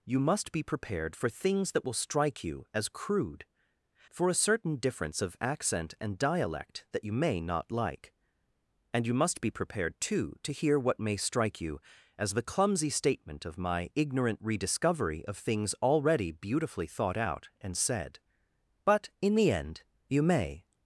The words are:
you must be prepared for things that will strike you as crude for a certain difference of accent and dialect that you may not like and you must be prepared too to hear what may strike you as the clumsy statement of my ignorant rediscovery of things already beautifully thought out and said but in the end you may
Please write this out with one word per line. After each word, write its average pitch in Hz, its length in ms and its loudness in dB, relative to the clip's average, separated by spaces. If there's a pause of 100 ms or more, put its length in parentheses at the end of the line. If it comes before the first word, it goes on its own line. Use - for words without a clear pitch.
you 127 160 0
must 160 320 2
be 156 120 -2
prepared 80 520 -2
for 123 140 0
things 196 440 0
that - 120 2
will 127 160 -2
strike 147 420 0
you 69 300 -4
as 110 160 0
crude - 560 -2 (640)
for 180 200 0
a 175 120 2
certain 175 360 2
difference 110 440 -2
of 92 180 -4
accent 107 640 -2
and 104 160 -4
dialect 131 760 -2
that - 120 -4
you 104 100 -4
may 127 260 2
not 85 320 -2
like 110 400 -4 (800)
and 117 140 2
you 117 80 2
must 147 280 2
be - 100 2
prepared - 500 -4
too 127 400 -2
to - 100 -6
hear 147 280 2
what 123 200 2
may 104 180 0
strike - 440 0
you 78 180 -4 (380)
as 101 160 -2
the 113 80 2
clumsy 190 480 2
statement - 560 -2
of 85 140 -8
my 87 340 0
ignorant 131 480 0
rediscovery 104 840 0
of 101 120 -8
things 107 460 -2
already 139 480 2
beautifully 101 560 -4
thought 95 300 -2
out 98 320 -4 (120)
and 90 160 -6
said 92 420 -2 (680)
but 208 260 4 (100)
in 202 140 2
the 214 160 6
end 80 320 -4 (260)
you 143 140 2
may 95 420 2 (200)